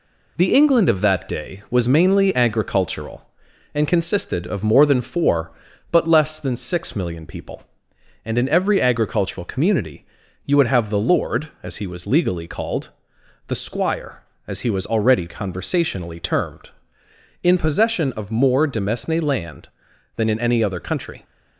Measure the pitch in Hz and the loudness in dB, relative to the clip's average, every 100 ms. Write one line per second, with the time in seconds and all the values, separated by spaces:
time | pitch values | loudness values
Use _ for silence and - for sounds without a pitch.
0 | _ _ _ - 185 254 294 254 160 95 | _ _ _ -2 2 4 6 6 4 2
1 | 101 92 - 82 73 - - 123 117 147 | 2 0 -2 -6 -6 -14 -2 0 4 4
2 | 185 196 196 127 120 107 101 101 92 - | 4 4 2 2 0 0 0 0 0 -4
3 | 76 50 _ _ - _ _ 147 151 170 | -8 -12 _ _ -20 _ _ -4 2 2
4 | - 196 - 90 90 98 107 117 147 127 | 2 -2 -2 -4 -4 -2 4 6 6 4
5 | - 175 147 85 80 - - - _ 170 | 0 0 2 2 -4 -16 -20 -20 _ 0
6 | 160 160 143 - 135 120 - - - 104 | 4 4 4 -4 -4 -2 -2 -4 -4 -4
7 | 87 82 78 82 - - - _ _ _ | -4 -6 -8 -10 -10 -14 -16 _ _ _
8 | _ _ 113 113 131 170 190 202 127 117 | _ _ -2 0 2 2 2 2 2 0
9 | 107 110 95 - 87 - 175 170 82 71 | 0 0 -2 -4 -8 -2 0 0 -4 -12
10 | _ _ _ _ - 143 123 127 107 104 | _ _ _ _ 0 2 4 0 0 -2
11 | 113 110 80 110 156 _ 92 - 95 90 | 2 2 2 -4 -4 _ -10 -6 -6 -6
12 | 101 143 127 90 82 - 80 117 - _ | 0 0 2 -4 -6 -6 -4 -4 -6 _
13 | _ _ _ _ - 120 - 196 185 92 | _ _ _ _ -8 -6 -4 -2 -2 -2
14 | - - _ _ - 98 123 98 - 113 | -8 -18 _ _ -8 -4 -2 -2 0 0
15 | 107 117 85 - 98 92 - 175 165 95 | 2 2 0 -6 -6 -6 -2 -2 -2 -4
16 | 85 82 - 151 82 73 - _ _ _ | -8 -10 -4 -4 -4 -12 -20 _ _ _
17 | _ _ _ _ 175 180 160 151 226 - | _ _ _ _ 0 2 2 2 0 0
18 | 143 107 101 110 131 131 156 113 98 117 | -2 -4 -4 2 2 2 0 0 -2 -2
19 | - 160 151 127 85 69 - _ _ _ | -2 -2 0 -2 -4 -12 -18 _ _ _
20 | _ - 110 110 120 120 107 90 - 151 | _ -2 0 0 2 2 2 -2 -4 -6
21 | - 69 _ _ _ | -6 -16 _ _ _